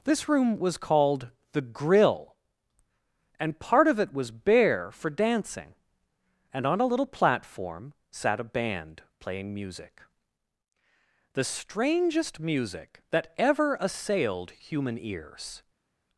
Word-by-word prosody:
This 310 +2 +1
room 255 -8 +3
was 180 -2 -1
called 140 -4 +2 0.2
the 150 - -1
"grill," 155 - +3 1.0
and 155 0 -4
part 310 +7 +6
of 305 -9 +3
it 200 - 0
was 135 -4 -5
bare 210 - +4
for 160 - -6
dancing, 215 +6 -2 0.8
and - - -3
on - - +2
a 250 - +4
little 255 +2 +1
platform 125 - -1 0.2
sat 105 +2 -2
a 115 -2 -9
band 95 -10 -5 0.2
playing 95 +2 -8
music. 100 -3 -12 1.3
The 135 - 0
strangest 320 - -1
music 140 - -5
that 165 0 -1
ever 295 +2 +3
assailed 190 - -2
human 135 -6 -5
ears! 100 -10 -11
155 Hz, 120 wpm, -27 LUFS, -, 1.3 s, part